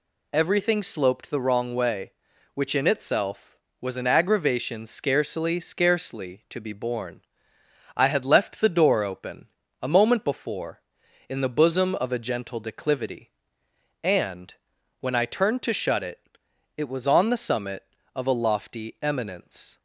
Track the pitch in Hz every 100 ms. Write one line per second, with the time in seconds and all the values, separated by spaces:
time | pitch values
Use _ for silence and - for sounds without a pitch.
0 | _ _ _ 151 160 202 208 214 190 -
1 | 131 127 - 143 127 123 123 123 123 104
2 | 95 _ _ _ _ - 139 143 143 -
3 | - 117 98 - - _ _ _ 127 123
4 | 123 143 175 208 147 123 - 113 113 -
5 | 139 135 147 165 165 170 - - 175 175
6 | - 113 92 95 _ 120 110 104 117 117
7 | 90 87 _ _ _ _ _ _ - -
8 | 135 143 131 160 - - 214 170 151 117
9 | 101 95 95 87 - _ _ _ 131 175
10 | 220 240 - - - 98 85 95 _ _
11 | _ _ _ 135 131 120 165 170 185 185
12 | 123 123 117 120 123 117 107 - - 143
13 | 107 87 - _ _ _ _ _ _ _
14 | 175 196 104 90 90 - _ _ _ _
15 | 131 123 120 - 196 247 - 214 - 110
16 | 92 - _ _ _ _ _ - 139 131
17 | 123 156 214 240 - 120 101 98 _ _
18 | _ 135 127 123 113 104 - 117 110 _
19 | 147 143 107 90 _ - - -